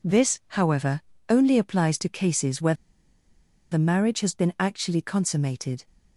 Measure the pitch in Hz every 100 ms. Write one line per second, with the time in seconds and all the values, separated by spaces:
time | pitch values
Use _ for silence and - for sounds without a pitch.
0 | 170 208 262 - _ - 170 143 139 143
1 | - - - 240 269 254 202 190 160 156
2 | 175 - 190 151 139 131 160 160 _ _
3 | _ _ _ _ _ _ _ 160 160 180
4 | 220 233 196 - 180 - 190 - - 170
5 | - 202 180 151 139 127 135 123 - _
6 | _